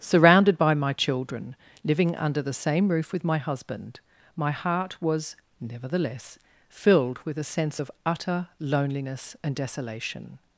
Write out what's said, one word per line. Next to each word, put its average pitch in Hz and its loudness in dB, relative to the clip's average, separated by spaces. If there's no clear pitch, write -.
Surrounded 180 8
by 156 4
my 143 0
children, 127 -4
living 170 2
under 147 -2
the 139 -4
same 165 0
roof 160 -2
with 175 -4
my 160 0
husband, 127 -8
my 147 -2
heart 180 -4
was, 156 -2
nevertheless, 127 -6
filled 135 4
with 151 -6
a 151 -6
sense 156 -4
of 139 -6
utter 175 -2
loneliness 139 -2
and 143 -4
desolation. 117 -8